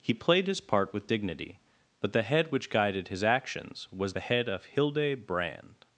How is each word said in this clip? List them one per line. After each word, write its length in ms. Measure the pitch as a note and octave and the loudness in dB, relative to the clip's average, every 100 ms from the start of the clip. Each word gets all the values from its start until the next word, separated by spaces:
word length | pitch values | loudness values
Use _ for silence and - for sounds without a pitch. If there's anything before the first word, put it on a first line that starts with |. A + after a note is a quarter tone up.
He 120 | - | 0
played 340 | A#2+ - F3+ G3 | 0 4 4 4
his 120 | - | -4
part 340 | - G#2 G2 | 0 2 2
with 160 | G#2 - | -4 -2
dignity, 520 | A2+ G2+ D#2 - - _ _ _ _ | -2 0 -6 -10 -14 _ _ _ _
but 140 | G#2 | 0
the 100 | A#2 | 0
head 280 | G#2 D#3 D#3+ | 2 0 2
which 180 | C3+ - | -2 2
guided 400 | A2+ G#2 F#2+ F2+ | 2 2 0 -4
his 140 | F#2 | 0
actions 640 | G#2+ B2+ - - - - - | 2 2 0 -10 -10 -14 -14
was 220 | F#2 G2 | -4 -2
the 100 | F#2 | -2
head 300 | - A#2+ A#2+ | 0 0 0
of 180 | F#2+ - | -6 -2
Hilde 600 | - D3 D3 D3 C3 G#2+ | 0 0 0 -2 -4 -4
brand. 600 | F2 E2+ - - - _ | -2 -2 -6 -18 -20 _